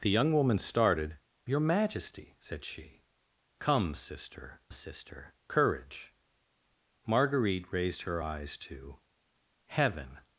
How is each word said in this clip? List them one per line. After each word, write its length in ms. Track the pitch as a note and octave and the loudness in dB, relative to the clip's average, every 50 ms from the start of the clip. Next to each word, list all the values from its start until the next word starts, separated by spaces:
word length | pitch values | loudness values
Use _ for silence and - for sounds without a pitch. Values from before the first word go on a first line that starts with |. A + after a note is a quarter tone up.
The 80 | - G#2 | 4 4
young 240 | G2 A2 C3 D#3+ D#3 | 4 6 4 4 4
woman 240 | D3+ C#3 B2+ A2 | 4 4 4 4
started. 600 | F#2 - - - A#2+ A2+ G2+ F2 D#2 D#2 D#2 D#2+ - _ _ _ _ _ | 2 0 0 2 4 6 6 6 4 0 -4 -6 -12 _ _ _ _ _
"Your 120 | A#2+ C3 D3+ | -2 0 0
Majesty!" 760 | D3+ D#3+ E3+ G3+ A3 G#3 - G3 - - - - - - _ _ | 2 2 2 2 0 0 -2 -6 -8 -8 -12 -14 -16 -16 _ _
said 240 | - - E2 D2 - | -10 -10 -8 -8 -8
she. 380 | - - - D2+ D#2 - _ _ _ _ _ _ _ _ _ _ _ _ _ | -10 -12 -12 -14 -18 -20 _ _ _ _ _ _ _ _ _ _ _ _ _
"Come, 340 | - D3+ C#3+ B2+ G2 D#2+ C#2+ | 0 2 2 2 2 0 -2
sister 680 | - - - D2+ - - - - - - - - - _ _ | -4 -6 -8 -8 -10 -10 -12 -12 -14 -16 -16 -18 -20 _ _
sister, 640 | - - - D#2+ - - - - - - - - _ _ _ | -12 -10 -10 -10 -12 -14 -14 -14 -16 -16 -16 -20 _ _ _
courage." 640 | - - D3+ D3 A#2 D2+ C2 - - - - - - _ _ _ _ _ _ _ _ _ _ _ _ _ _ _ _ _ _ _ | -2 2 4 4 4 2 0 -8 -14 -16 -18 -18 -20 _ _ _ _ _ _ _ _ _ _ _ _ _ _ _ _ _ _ _
Marguerite 680 | A2 A2 B2 C#3 C#3 C#3+ C3+ A2+ G2+ F#2+ F#2 F2 - | 2 4 4 4 4 4 2 2 2 2 0 -4 -2
raised 320 | - F2+ F2+ F#2 E2 - - | -2 0 0 0 -2 -4 -4
her 180 | F2+ E2+ E2+ | -4 -4 -2
eyes 380 | D2+ D#2 D#2 D2+ D2 C#2+ - | -2 -4 -4 -6 -8 -8 -10
to 420 | - - - C#2 C2+ C2+ C#2 - - _ _ _ _ _ _ _ _ _ _ _ _ _ | -10 -10 -12 -12 -14 -12 -14 -16 -18 _ _ _ _ _ _ _ _ _ _ _ _ _
Heaven. 540 | _ - - D3 B2 F#2 D#2 C#2 C2 C2+ - - _ _ | _ 0 2 2 2 0 -4 -10 -12 -16 -20 -20 _ _